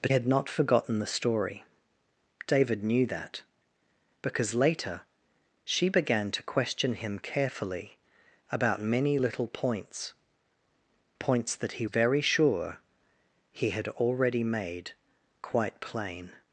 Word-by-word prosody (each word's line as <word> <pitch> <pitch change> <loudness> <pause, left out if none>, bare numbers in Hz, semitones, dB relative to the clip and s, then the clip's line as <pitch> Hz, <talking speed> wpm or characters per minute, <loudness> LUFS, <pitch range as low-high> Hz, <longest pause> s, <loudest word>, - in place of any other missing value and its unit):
But 130 +1 +3
had 130 -2 +3
not 135 +1 +3
forgotten 120 -6 +3
the 105 - -2
story. 115 -3 -1 0.8
David 125 -7 +3
knew 120 +4 +3
that, - - -7 0.8
because - - -1
later 145 +7 +1 0.6
she 180 - +2
began 120 - +2
to - - -1
question 130 -1 0
him 105 -3 -6
carefully 125 - -4 0.5
about - - +1
many 130 +7 +2
little 125 -2 0
points 120 -4 -4 1.0
points 120 -3 +1
that - - -5
he 115 - -4
very 115 +6 +3
sure 150 0 +3 0.7
he - - -1
had - - -3
already 125 0 +1
made 100 -7 -4 0.5
quite - - -1
plain. 90 -5 -7
120 Hz, 115 wpm, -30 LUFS, 110-135 Hz, 1.0 s, But